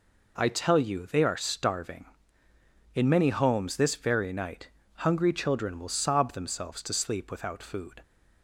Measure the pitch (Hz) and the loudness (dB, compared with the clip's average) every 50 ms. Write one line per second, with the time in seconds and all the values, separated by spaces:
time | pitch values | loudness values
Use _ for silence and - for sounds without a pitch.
0 | _ _ _ _ _ _ _ - 117 120 - - - - 170 160 131 104 98 90 | _ _ _ _ _ _ _ 0 0 0 0 0 4 4 6 6 4 2 -2 -6
1 | 90 - - 147 151 120 90 - - - - - - 110 95 90 85 - 85 87 | -6 0 2 2 4 2 0 -2 -4 -6 -4 0 0 0 0 0 -8 -10 -12 -14
2 | 90 - - _ _ _ _ _ _ _ _ _ _ _ _ _ _ - _ 123 | -18 -20 -20 _ _ _ _ _ _ _ _ _ _ _ _ _ _ -6 _ 2
3 | 123 131 156 175 165 139 104 - 135 131 120 107 95 90 - - 143 147 - - | 4 4 6 6 4 4 4 4 2 2 4 2 -2 -4 0 0 0 0 0 -2
4 | - 120 120 113 101 92 92 98 95 87 - - - - _ _ _ _ _ - | 0 0 0 0 0 -2 -4 -6 -6 -6 -8 -12 -16 -20 _ _ _ _ _ -2
5 | - 160 170 160 170 175 170 - - 143 139 117 110 98 87 85 87 90 - - | 0 0 2 2 2 0 0 0 0 0 0 0 -2 -6 -6 -8 -8 -6 -6 -2
6 | - 151 143 143 139 123 - 98 90 82 - - 90 82 - - - - 120 - | -2 2 2 2 2 0 -2 -8 -6 -6 -6 -8 -8 -10 -10 -12 -8 -6 -4 -4
7 | - - 113 95 - - 95 - - 95 85 - - - - 98 85 85 - - | -2 -2 -4 -4 -4 -8 -10 -8 -8 -8 -8 -10 -12 -10 -10 -10 -10 -10 -16 -20
8 | - _ _ _ _ _ _ _ | -20 _ _ _ _ _ _ _